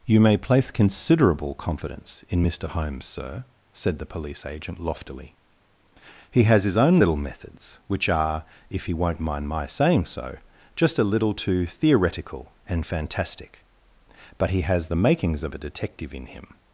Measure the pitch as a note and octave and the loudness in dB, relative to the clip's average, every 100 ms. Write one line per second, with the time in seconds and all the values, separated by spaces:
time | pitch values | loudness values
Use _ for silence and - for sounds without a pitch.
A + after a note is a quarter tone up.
0 | - G#2+ A2 G#2 - B2+ - - G2+ - | 6 6 6 4 4 2 2 2 2 2
1 | - E3 A2+ D2+ C#2+ C#2 - D#2 C#2+ C#2 | 2 6 6 2 -4 -6 -6 -4 -6 -10
2 | - - - F2+ F2 - D#2 E2+ D#2 C2 | -10 -12 -2 2 2 0 -6 -4 -4 -6
3 | - - C2 E2+ - _ _ - G2 D2+ | -8 -8 -8 -10 -14 _ _ -4 -4 -4
4 | - E2+ D2 C#2+ D2+ D#2 E2+ E2+ E2 D#2 | -8 -8 -8 -10 -10 -10 -10 -6 -6 -6
5 | - C2+ - _ _ _ _ _ _ _ | -10 -14 -16 _ _ _ _ _ _ _
6 | - - _ B2 A2 A2 G2 F#2+ C#3+ F3+ | -20 -20 _ 4 6 6 4 2 4 6
7 | F2+ D2+ C#2+ - - - - - - G2 | 4 2 -4 -10 -18 -14 -16 -16 -6 -2
8 | - E2 D#2 D#2 - - _ F#2+ - E2 | 0 0 0 -4 -8 -20 _ -8 -4 -2
9 | F2 D#2+ D#2 D2 D2 D#2 C#2+ - D3 D3+ | -2 -2 -4 -4 -4 -6 -6 0 2 2
10 | E2 - B1+ - _ _ _ - D#3+ - | 0 -8 -10 -14 _ _ _ -2 0 2
11 | G#2+ A2 A2 G2+ - F#2 F2 - D#3 B2+ | 0 2 0 -2 -2 0 -2 0 4 4
12 | F2 - - C2+ B1 _ - E2+ E2 E2 | 4 -2 -10 -14 -14 _ -4 -4 -2 -4
13 | D#2 - F2 - - - _ _ _ _ | -4 -4 -6 -8 -16 -20 _ _ _ _
14 | _ - - - E2+ F#2 D#2+ F2+ E2 E2 | _ -20 -20 -2 0 0 2 0 0 2
15 | A#2 E3 E2+ D2+ D2+ C#2 D2 - - - | 2 2 0 -2 -4 -8 -10 -8 -8 -8
16 | C#2 C2 B1+ - - - _ | -12 -12 -14 -18 -20 -20 _